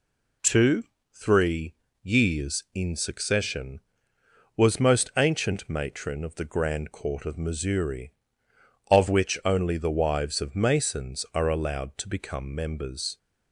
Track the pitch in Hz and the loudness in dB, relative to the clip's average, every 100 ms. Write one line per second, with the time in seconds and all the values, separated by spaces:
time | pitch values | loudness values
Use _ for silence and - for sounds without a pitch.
0 | _ _ _ _ - 117 123 185 - _ | _ _ _ _ 2 4 4 2 -4 _
1 | _ - - 101 87 82 80 _ _ _ | _ -10 4 4 4 0 -6 _ _ _
2 | 92 120 107 78 71 - _ 98 90 82 | 0 2 4 0 -4 -8 _ -6 -4 -4
3 | - - - 104 - 71 65 67 _ _ | -8 -8 -2 0 0 -8 -10 -16 _ _
4 | _ _ _ _ _ - 113 - 127 123 | _ _ _ _ _ 2 2 6 4 4
5 | - - 151 160 - 107 - 78 71 - | 2 2 2 2 -2 -4 -4 -4 -4 -6
6 | - 71 80 - 78 85 80 76 76 - | -8 -6 -8 -8 -4 -2 0 -2 -6 -6
7 | 76 - - 76 82 78 92 98 78 64 | -6 -4 -6 -4 -4 -2 -2 0 -2 -6
8 | 64 _ _ _ _ _ _ _ _ 98 | -12 _ _ _ _ _ _ _ _ 6
9 | 98 98 92 - 95 95 87 85 82 78 | 8 2 2 -2 0 2 0 0 0 0
10 | 78 73 73 - 73 98 117 147 - 73 | 0 0 -2 -4 -6 0 0 0 -2 -6
11 | 65 65 - 82 80 80 76 69 67 - | -8 -10 -6 0 0 0 -2 -4 -8 -12
12 | 95 98 - 69 67 73 80 76 69 65 | -8 -8 -8 -8 -8 -6 -6 -6 -8 -8
13 | - - _ _ _ | -10 -10 _ _ _